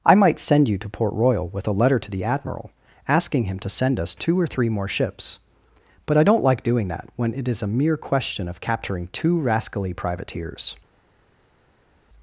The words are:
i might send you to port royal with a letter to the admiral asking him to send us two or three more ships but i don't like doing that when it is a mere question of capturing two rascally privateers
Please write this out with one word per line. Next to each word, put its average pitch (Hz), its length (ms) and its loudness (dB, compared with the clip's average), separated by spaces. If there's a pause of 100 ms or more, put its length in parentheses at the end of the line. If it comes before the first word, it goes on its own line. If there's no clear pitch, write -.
i - 100 8
might 202 240 4
send 147 280 4
you 104 120 0
to 101 100 -10
port 107 240 -2
royal 107 360 0
with 98 180 -6
a 107 40 0
letter 117 280 2
to - 100 -8
the 95 140 -4
admiral - 480 -6 (360)
asking 143 360 2
him 95 160 -4
to 101 100 -8
send 131 300 0
us 87 160 -4
two 175 240 0
or 175 80 0
three 117 220 0
more 101 180 -2
ships - 520 -4 (680)
but 151 120 2
i 151 60 6
don't 208 200 4
like 127 200 2
doing 120 240 0
that 85 280 -6
when 117 180 -2
it 127 140 -4
is 117 140 -2
a 107 60 -2
mere 143 300 0
question - 500 -4
of 87 140 -10
capturing 95 480 -4
two 170 300 0
rascally 110 540 -2
privateers 85 840 -6 (1500)